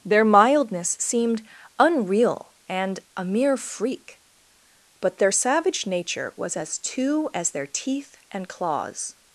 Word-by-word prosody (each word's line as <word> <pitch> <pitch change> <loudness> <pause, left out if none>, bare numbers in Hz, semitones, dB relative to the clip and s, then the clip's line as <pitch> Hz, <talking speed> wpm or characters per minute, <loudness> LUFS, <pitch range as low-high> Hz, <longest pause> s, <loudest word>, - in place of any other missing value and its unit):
Their 215 +1 +5
mildness 210 - +5
seemed 235 -2 0 0.4
unreal, 235 - +2
and 190 +1 -3 0.2
a 190 - -6
mere 255 +8 +1
freak; 250 - -7 0.8
but 185 - -2
their 195 -2 +4
savage 310 - +2
nature 175 -2 -4
was - - -5
as - - -5
two 285 +3 -2
as 170 - -1
their 140 -1 -6
teeth 270 - -5 0.2
and 190 -2 -8
claws. 160 -6 -5
215 Hz, 130 wpm, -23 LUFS, 185-265 Hz, 0.8 s, Their